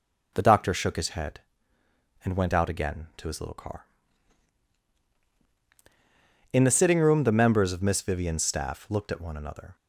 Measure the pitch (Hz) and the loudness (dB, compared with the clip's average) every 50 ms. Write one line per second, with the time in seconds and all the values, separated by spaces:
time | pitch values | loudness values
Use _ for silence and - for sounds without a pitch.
0 | _ _ _ _ _ _ _ - 92 113 107 98 - 101 87 - - 98 - - | _ _ _ _ _ _ _ 2 6 6 6 6 4 -4 -4 -2 -4 -4 -4 -4
1 | 85 - - 92 78 71 - - _ _ _ _ _ _ _ _ _ _ _ _ | -8 -6 -6 -8 -8 -8 -10 -14 _ _ _ _ _ _ _ _ _ _ _ _
2 | _ _ _ _ - 98 92 95 92 87 92 85 85 82 85 - 76 73 76 78 | _ _ _ _ -8 -4 -2 -2 -2 0 0 0 0 0 -4 -6 -6 -6 -6 -10
3 | 78 78 _ - - 82 78 - 80 78 - - - - - - - _ _ _ | -14 -16 _ -12 -10 -10 -10 -8 -12 -14 -14 -16 -16 -16 -16 -16 -18 _ _ _
4 | _ _ _ _ _ _ _ _ _ _ _ _ _ _ _ _ _ _ _ _ | _ _ _ _ _ _ _ _ _ _ _ _ _ _ _ _ _ _ _ _
5 | _ _ _ _ _ _ _ _ _ _ _ _ _ _ _ _ _ _ _ _ | _ _ _ _ _ _ _ _ _ _ _ _ _ _ _ _ _ _ _ _
6 | _ _ _ _ _ _ _ _ _ _ - 127 131 127 123 - 185 170 175 170 | _ _ _ _ _ _ _ _ _ _ 2 4 4 4 4 4 4 4 4 4
7 | 156 156 156 156 139 117 107 110 117 117 110 110 98 90 92 87 98 104 95 - | 4 4 4 4 2 2 4 4 4 4 4 4 2 0 0 -2 -2 -2 -2 -2
8 | - - 92 90 90 85 80 80 - - - 80 71 65 69 - - _ 104 104 | -2 -4 -4 -2 -2 -2 -2 -2 -2 -2 -4 -4 -6 -6 -8 -10 -10 _ -6 -6
9 | - - - - 85 82 78 76 73 73 76 - - - 92 _ _ | -6 -6 -10 -10 -8 -10 -10 -10 -10 -12 -14 -14 -18 -20 -20 _ _